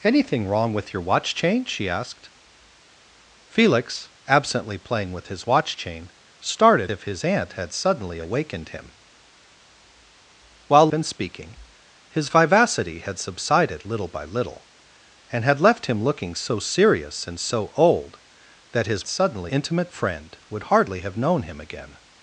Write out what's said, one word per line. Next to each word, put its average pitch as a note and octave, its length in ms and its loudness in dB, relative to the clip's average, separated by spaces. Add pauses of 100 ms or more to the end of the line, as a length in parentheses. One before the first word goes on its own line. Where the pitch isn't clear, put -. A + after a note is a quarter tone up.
"Anything G3+ 440 2
wrong A2 260 2
with G#2 200 -4
your G2 80 -4
watch F#2+ 340 0
chain?" A3+ 300 0
she - 240 -6
asked. - 400 -6 (1160)
Felix, - 640 2 (180)
absently B2 500 0
playing G2+ 340 -4
with F2 160 -10
his F#2 180 -10
watch C3+ 300 2
chain, E2+ 360 -12 (280)
started G#3 500 4
if G2+ 140 -6
his G2 200 -6
aunt E3 280 -2
had F2+ 200 -8
suddenly G#2+ 460 -4
awakened F2 520 -6
him. - 260 -16 (1700)
While D#3 240 8
Been D#3 140 -2
speaking, - 540 -8 (500)
his D3+ 220 -4
vivacity E3 720 4
had F#2+ 200 -8
subsided A#2 640 -2
little G2+ 240 -6
by D2+ 160 -10
little, F2+ 440 -8 (640)
and A#2 120 -2
had C3+ 160 4
left A3 280 4
him G#2+ 140 0
looking G#2+ 320 -2
so - 240 -4
serious A2+ 680 0
and F2 120 -10
so G#2+ 360 -4
old A#2+ 440 2 (520)
that A2+ 160 0
his G#2+ 200 -4
suddenly G#2+ 460 -2
intimate E3+ 440 -2
friend E2 440 -4 (120)
would G#2 160 -8
hardly E3 360 2
have F#2+ 160 -6
known C#3 260 0
him D2+ 180 -10
again. C#2+ 380 -16 (240)